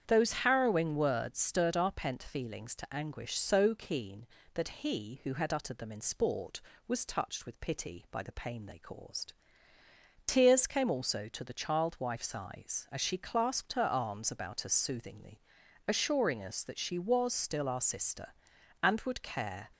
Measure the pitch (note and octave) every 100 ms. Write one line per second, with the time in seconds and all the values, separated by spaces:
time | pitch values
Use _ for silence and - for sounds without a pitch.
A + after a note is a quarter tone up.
0 | - A3+ A#3 - B3 C4 B3+ F3 E3 D3
1 | D3 A#2+ A#2 - - F#3 E3+ E3+ F#3 -
2 | D3 B2+ - C#3+ A#2+ G2+ A2 - - C#3
3 | D3+ C#3 A2 - - G3 G#3 A3+ - D3
4 | G2+ G2 - - - - E3 - D4+ F3
5 | G#2 B2+ C#3 C3 D#3 D3+ - B2 A2 G#2+
6 | - - G#3+ G#2 F2 - - - - B3
7 | - - - - - - - D3+ - F2
8 | - A2 G2 - A#2 A#2+ G2+ F#2+ - A2+
9 | - - - - _ _ _ - - -
10 | - - - C4 B3+ C4 - C#4 B3+ C3
11 | - G#2+ G#2+ - A#2+ - - D#3 E3 -
12 | B2 A#2 - A2 F#2+ - - - - C3+
13 | - F#3 - A#3 G#3 - - C4 G#3+ B2+
14 | A2 G2+ A2+ - F2+ - - - - B2
15 | G2 G#2 F#2 - _ - - - - A3
16 | - C#4+ G3+ A#2 F#2+ - - - - F3
17 | F#3+ B3 B3 - - D3 C#3 B2+ - -
18 | - - - - _ _ - _ F3 A3
19 | - B3+ - - G#2+ F#2+ -